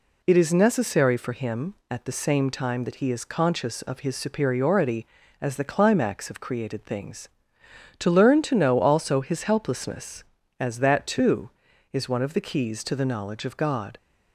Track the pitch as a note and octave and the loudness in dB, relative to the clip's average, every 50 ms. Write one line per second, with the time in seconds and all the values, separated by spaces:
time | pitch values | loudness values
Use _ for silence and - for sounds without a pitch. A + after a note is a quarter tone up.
0 | _ _ _ _ _ - F3+ F3+ E3+ D3+ E3+ F3 G3+ A3+ - - A#3 - - E3 | _ _ _ _ _ 4 4 4 4 4 4 4 4 4 4 0 -4 0 2 4
1 | C#3 B2+ B2 A#2 - - A#2+ - C3+ A#2+ A2+ A#2 C#3 F#3 G#3 _ _ _ B2 A#2+ | 4 4 2 0 -2 -8 -6 -4 -4 -4 -4 -4 -6 -8 -10 _ _ _ -10 -8
2 | _ - - - - D#3+ D3 C#3 C3+ C3+ - - C3 B2 B2 B2+ B2 A#2+ - - | _ -8 -8 -4 -2 0 0 2 0 0 -2 -4 -4 -4 -4 -4 -6 -8 -6 -4
3 | C#3+ C3 B2 A#2 - _ - - E3 E3+ E3+ - - A#2+ - - - - C3 - | -4 -4 -4 -4 -8 _ -2 0 0 0 0 -2 -6 -6 -8 -8 -10 -10 -10 -6
4 | - C#3 A#2+ - - D3 - - C#3+ C3 B2+ B2 C3 D3+ F#3+ G#3 D#3+ B2+ A#2 A2+ | -6 -6 -6 -6 -10 -10 -4 -2 -2 0 0 0 0 2 2 2 0 0 -2 -6
5 | - _ _ _ _ _ _ _ C3+ C#3 C3 - C#3+ - - - G3+ A3 A3 F3 | -8 _ _ _ _ _ _ _ -6 -6 -4 -6 -8 -6 0 2 4 4 4 2
6 | A#2+ G2+ F#2+ - - - A2+ - - - B2+ A#2 A2+ G#2+ - G2+ _ - A#2 G2+ | 0 -2 -4 -8 -12 -14 -12 -12 -8 -6 -6 -6 -6 -6 -8 -10 _ -8 -8 -8
7 | F#2+ F#2+ G2+ - - - _ _ _ _ _ _ _ - - - - - _ _ | -8 -12 -16 -16 -20 -20 _ _ _ _ _ _ _ -20 -20 -20 -20 -20 _ _
8 | - F3+ E3+ F#3 G#3 B3 C#4+ D#4 D4+ - C#4 G#3 D#3 C3 B2+ B2 F2+ C#3+ D3 D#3 | 0 4 6 8 8 8 6 6 4 2 2 4 4 4 4 4 4 4 4 2
9 | - - D3 C3+ C3+ - F3 - - - G#3+ A3 - - B2 - - G#2+ - A#2 | 2 0 -2 -2 0 -2 -6 -6 0 0 0 0 0 -4 -6 -4 -6 -10 -10 -10
10 | - - - - - _ _ _ _ _ _ _ C3 B2 A2 A#2+ C3+ C3+ C#3+ - | -12 -16 -18 -18 -20 _ _ _ _ _ _ _ -6 -6 -2 2 4 4 4 2
11 | - - - - C4 A3+ C3+ - G2 - _ _ _ _ _ _ _ _ - C3+ | 0 -4 -2 2 2 2 2 0 -4 -14 _ _ _ _ _ _ _ _ -6 -6
12 | B2 - B2+ A#2+ C3 C#3 - G#3 - - - D#3 B2 A2 A2 G#2+ - - D3 B2+ | -4 -2 -2 -2 -2 -2 -2 -4 -4 -2 -2 -2 -2 -2 -4 -8 -6 -4 -2 -2
13 | C3+ C3 B2 G#2+ G2+ G2 G#2+ - - C3 - - D#3 D3+ C#3 A#2 G2+ G2 - - | 0 -2 -2 -4 -6 -8 -8 -8 -8 -10 -4 -4 -2 -2 -2 -4 -6 -8 -14 -20
14 | _ _ _ _ _ _ | _ _ _ _ _ _